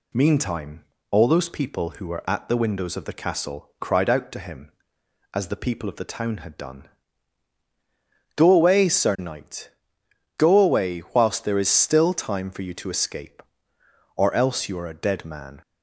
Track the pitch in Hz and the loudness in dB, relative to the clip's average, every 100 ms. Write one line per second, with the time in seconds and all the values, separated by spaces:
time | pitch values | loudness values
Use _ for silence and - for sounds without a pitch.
0 | _ 120 151 151 - 85 73 78 _ _ | _ 0 2 2 0 -6 -8 -14 _ _
1 | _ 104 120 170 170 - 139 - 85 - | _ 2 4 2 0 -6 -6 -4 -6 -6
2 | 87 85 - 104 - 120 113 95 92 95 | -8 -6 -4 -6 -2 0 0 -2 -4 -6
3 | 85 - 90 80 - 73 _ _ - 92 | -10 -8 -6 -6 -8 -12 _ _ 0 0
4 | 98 131 131 - 87 73 69 _ _ _ | 2 0 -2 -12 -10 -12 -16 _ _ _
5 | _ _ _ 98 92 101 127 117 104 - | _ _ _ -6 -6 -4 -4 -4 -8 -8
6 | 92 - 113 107 80 73 67 67 71 _ | -12 -6 -6 -6 -10 -12 -12 -12 -20 _
7 | _ _ _ _ _ _ _ _ _ _ | _ _ _ _ _ _ _ _ _ _
8 | _ _ _ - 170 185 170 196 190 - | _ _ _ 4 6 8 6 4 2 2
9 | 110 95 87 76 - - - _ _ _ | 0 0 -6 -10 -14 -18 -18 _ _ _
10 | _ _ _ - 156 196 190 123 92 87 | _ _ _ 2 6 6 6 4 0 -4
11 | 85 120 113 - - 101 98 - - 156 | -2 2 2 0 0 0 2 0 4 4
12 | 165 180 - 98 95 - 92 85 95 87 | 4 0 -4 -4 -4 -8 -8 -8 -6 -4
13 | - 76 71 - _ _ _ _ _ _ | -4 -6 -12 -20 _ _ _ _ _ _
14 | _ - 98 104 131 - - 90 85 80 | _ 0 2 2 0 0 -6 -6 -8 -4
15 | 104 95 82 78 67 69 _ _ | -2 -2 -6 -12 -14 -18 _ _